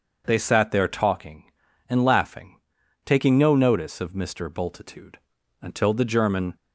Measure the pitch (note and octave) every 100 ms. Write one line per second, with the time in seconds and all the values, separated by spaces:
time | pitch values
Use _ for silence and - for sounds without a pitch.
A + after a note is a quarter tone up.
0 | _ _ - A2+ - A2+ G#2+ G2+ F#2 -
1 | G#2 F#2 D#2 D2+ _ _ _ _ _ B2
2 | B2 A2+ - - F2+ _ _ _ _ _
3 | - C#3 C#3 C3 D3+ C#3+ B2+ G2+ D#2 -
4 | F2+ F#2+ F2+ - E2 E2 F2 - - -
5 | F#2 - _ _ _ _ - - G#2 A2
6 | A#2 A2+ A2 F#2+ F2+ - _